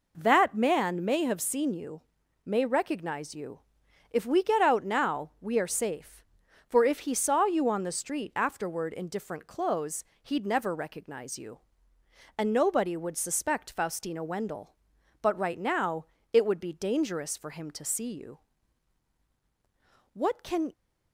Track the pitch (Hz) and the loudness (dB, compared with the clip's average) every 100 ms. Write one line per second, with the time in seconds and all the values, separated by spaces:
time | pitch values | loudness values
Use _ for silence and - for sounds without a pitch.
0 | _ 170 190 302 381 214 254 339 185 180 | _ -2 4 6 6 4 2 4 2 0
1 | 185 302 294 190 - 269 294 170 165 156 | 0 0 0 -2 -2 -2 -2 -2 -6 -12
2 | _ _ _ _ - 208 262 269 339 254 | _ _ _ _ -2 0 2 0 0 -4
3 | 165 147 151 151 135 - _ _ _ _ | -4 -6 -8 -10 -12 -12 _ _ _ _
4 | _ 240 220 339 381 440 330 226 190 226 | _ -4 4 2 4 4 6 4 2 0
5 | 240 143 156 _ 202 233 185 - 226 151 | 2 0 -6 _ -2 0 0 -2 -2 -4
6 | - - _ _ _ _ _ 240 233 294 | -10 -20 _ _ _ _ _ 6 6 2
7 | 294 247 - 285 403 330 254 208 180 - | -2 0 2 4 4 2 2 0 -2 -6
8 | - 294 202 - 247 - 190 165 160 - | -6 -6 -4 -2 -2 -2 -6 -4 -4 -6
9 | 180 202 - 165 - - 359 180 151 - | -8 -8 -8 -12 -10 -4 -2 0 -2 -8
10 | - _ - 285 202 240 226 160 151 - | -12 _ -6 -4 0 0 0 -4 -6 -10
11 | - 135 127 - 117 117 _ _ _ _ | -12 -12 -10 -12 -12 -16 _ _ _ _
12 | _ _ - - 214 226 359 311 180 170 | _ _ -10 -2 2 4 4 4 0 -2
13 | 170 160 175 - - 302 - - 165 - | -4 -6 -4 -2 0 -2 -4 -4 -4 -4
14 | 185 160 160 185 220 143 - _ _ _ | -6 -6 -4 -4 -4 -6 -12 _ _ _
15 | _ _ 220 185 185 131 220 349 185 160 | _ _ 0 2 -2 -2 -2 0 0 -2
16 | - _ _ 226 208 180 180 156 190 269 | -8 _ _ 4 4 0 -2 -4 0 0
17 | 269 170 147 - 151 160 156 - 151 - | 0 -2 -6 -8 -10 -10 -12 -10 -6 -6
18 | 240 190 - - _ _ _ _ _ _ | -6 -10 -14 -18 _ _ _ _ _ _
19 | _ _ _ _ _ _ _ _ _ _ | _ _ _ _ _ _ _ _ _ _
20 | _ 190 339 480 - 349 311 - _ _ | _ -2 -2 -2 -2 -2 -2 -6 _ _
21 | _ | _